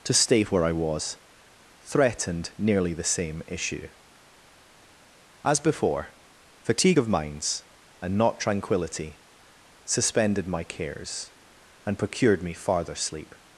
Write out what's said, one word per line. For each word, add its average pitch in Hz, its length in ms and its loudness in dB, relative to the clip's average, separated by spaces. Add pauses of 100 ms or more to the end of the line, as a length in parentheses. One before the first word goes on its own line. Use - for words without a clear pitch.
To - 80 0
stay 117 300 4
where 92 220 2
I 82 60 2
was, 80 460 -2 (640)
threatened 98 760 0
nearly 98 360 2
the 80 100 -6
same 80 440 -4
issue. 80 420 -8 (1500)
As 147 160 2
before, 82 500 0 (540)
fatigue - 360 4
of 117 120 4
minds, 76 560 -2 (360)
and 92 160 -2
not 113 220 4
tranquillity, 90 840 -2 (640)
suspended 107 600 0
my 85 160 -4
cares, - 680 -10 (520)
and 101 140 -2
procured 101 440 2
me 85 100 -6
farther 82 420 -2
sleep. - 400 -8 (220)